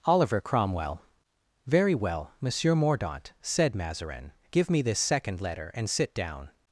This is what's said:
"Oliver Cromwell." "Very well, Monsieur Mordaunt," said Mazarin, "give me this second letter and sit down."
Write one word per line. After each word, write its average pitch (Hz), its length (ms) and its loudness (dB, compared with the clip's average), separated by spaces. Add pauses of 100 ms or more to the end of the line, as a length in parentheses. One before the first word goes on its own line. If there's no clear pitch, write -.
"Oliver 156 360 4
Cromwell." 87 600 0 (640)
"Very 185 260 4
well, 87 460 -2
Monsieur 147 340 0
Mordaunt," 139 680 0
said 147 340 0
Mazarin, 80 560 -8 (200)
"give 175 180 2
me 160 120 2
this 117 180 0
second 101 420 -2
letter 82 320 -8
and 113 160 -4
sit - 240 -2
down." 76 360 -8 (220)